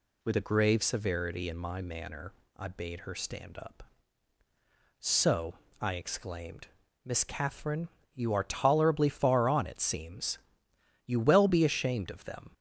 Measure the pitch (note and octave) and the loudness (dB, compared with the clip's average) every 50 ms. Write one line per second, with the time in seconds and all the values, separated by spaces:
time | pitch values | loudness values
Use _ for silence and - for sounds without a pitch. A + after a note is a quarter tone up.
0 | _ _ _ _ _ A2+ G2+ G#2+ - - G#2+ G#2+ G#2+ G#2+ A2+ A2 - - - G#2+ | _ _ _ _ _ -2 -2 -2 0 2 2 4 6 6 4 4 2 0 -2 0
1 | G#2 G2 F2 F2 F2 F2 E2+ F2+ F2+ E2+ E2 E2+ E2+ E2+ F2+ F#2 F#2 F2 E2 E2 | 0 -2 -2 0 -2 -4 -4 -4 -4 -4 -4 -6 -6 -6 -4 -6 -6 -6 -6 -8
2 | E2 E2 D#2+ D2 E2 F#2 - _ _ _ _ - F#2+ F#2+ F#2 - F2 E2+ E2+ F2 | -8 -10 -10 -12 -12 -14 -16 _ _ _ _ -10 -10 -10 -8 -6 -6 -6 -6 -8
3 | - G2 F2+ - - - - F2+ F2+ F2+ F2+ - - - _ _ - - _ _ | -10 -10 -8 -8 -8 -8 -8 -10 -10 -12 -12 -12 -14 -14 _ _ -20 -20 _ _
4 | _ _ _ _ _ _ _ _ _ _ _ _ _ _ _ _ _ _ _ _ | _ _ _ _ _ _ _ _ _ _ _ _ _ _ _ _ _ _ _ _
5 | - - - - - F3 A2+ E2+ E2+ E2 - - _ _ _ _ - G2 F#2 F2+ | -4 -2 0 2 2 2 2 2 -2 -6 -10 -14 _ _ _ _ -6 -4 -4 -6
6 | - - - - - F#2+ E2+ E2+ E2+ E2 F2+ - - - _ _ _ _ _ _ | -8 -10 -10 -10 -8 -10 -10 -10 -10 -12 -14 -16 -18 -20 _ _ _ _ _ _
7 | _ B2+ B2 - - - - - C#3+ C#3 - - - D3+ D3 D#3 E3+ - _ _ | _ -4 -2 -2 -2 -4 -4 -4 -4 -4 -4 -4 -6 -4 -4 -4 -6 -8 _ _
8 | _ _ _ C3 A#2+ A2+ G#2 G2+ F#2+ - - - - C3 D3+ D#3 D#3 D#3+ D#3 D3 | _ _ _ -4 -2 0 0 0 0 -2 -4 2 4 4 6 6 4 4 4 4
9 | D3+ D3 - - - B2+ C3 B2 A#2 B2 D3 D3 A#2+ - - - - - - D#2 | 2 0 2 2 2 4 4 4 4 4 2 0 -2 -4 -6 -6 -6 -4 -4 -6
10 | D#2+ E2 F#2 A2 - - - - _ _ _ _ _ _ _ _ _ _ _ _ | -8 -12 -10 -8 -8 -8 -8 -8 _ _ _ _ _ _ _ _ _ _ _ _
11 | _ - A#2+ A#2 A2+ C3+ E3 G3+ G3+ G3 F#3 E3 D#3+ D3+ - - - B2+ B2+ A2+ | _ -2 0 4 6 8 8 8 8 8 6 4 4 4 2 0 -2 -2 -2 -2
12 | F#2 - - - - - - - - - - _ | -4 -6 -8 -10 -10 -10 -10 -10 -12 -18 -20 _